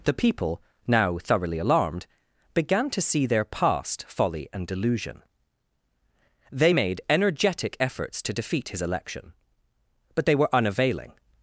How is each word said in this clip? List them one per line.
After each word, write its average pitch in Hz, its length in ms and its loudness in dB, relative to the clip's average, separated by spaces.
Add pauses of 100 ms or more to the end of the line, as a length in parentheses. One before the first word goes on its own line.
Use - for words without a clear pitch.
The 147 100 2
people, 98 480 0 (260)
now 104 320 4
thoroughly 87 400 0
alarmed, 92 480 0 (460)
began 190 360 0
to 202 120 -4
see 147 240 0
their 113 200 2
past - 640 -2
folly 82 440 -2
and 92 160 -6
delusion. 101 540 -4 (1300)
They 156 220 4
made 98 380 2
energetic 175 680 0
efforts - 440 -4
to 110 100 -6
defeat - 360 -4
his 87 120 -8
election. 87 520 -6 (840)
But 156 100 -2
they 156 100 4
were 143 180 4
unavailing. 110 600 0 (300)